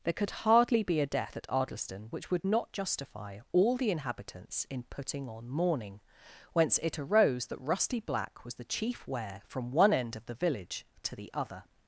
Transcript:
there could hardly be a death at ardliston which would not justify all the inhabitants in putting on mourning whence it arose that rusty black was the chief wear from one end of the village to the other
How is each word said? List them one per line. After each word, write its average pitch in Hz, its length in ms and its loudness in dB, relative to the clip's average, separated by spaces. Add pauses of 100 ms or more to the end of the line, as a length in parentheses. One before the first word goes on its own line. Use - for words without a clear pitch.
there - 100 -2
could 202 180 -2
hardly 233 520 4
be 165 160 2
a 147 60 4
death 131 320 -2
at - 100 -10
ardliston 110 600 -4
which - 220 -6
would 180 160 0
not 214 260 0
justify - 680 -6 (120)
all 220 260 6
the 240 140 2
inhabitants 135 800 -6
in 127 200 -6
putting 139 380 -6
on 117 200 -10
mourning 127 520 0 (520)
whence 165 300 4
it 160 160 -2
arose 147 480 4
that - 120 -6
rusty 175 420 0
black - 440 -4
was 120 120 -10
the 120 80 -10
chief - 420 -4
wear 110 400 -4
from 123 240 -4
one 170 240 6
end 120 220 0
of 110 100 -10
the 120 80 -6
village 120 520 -2 (180)
to - 100 -6
the 208 200 -10
other - 300 -6 (240)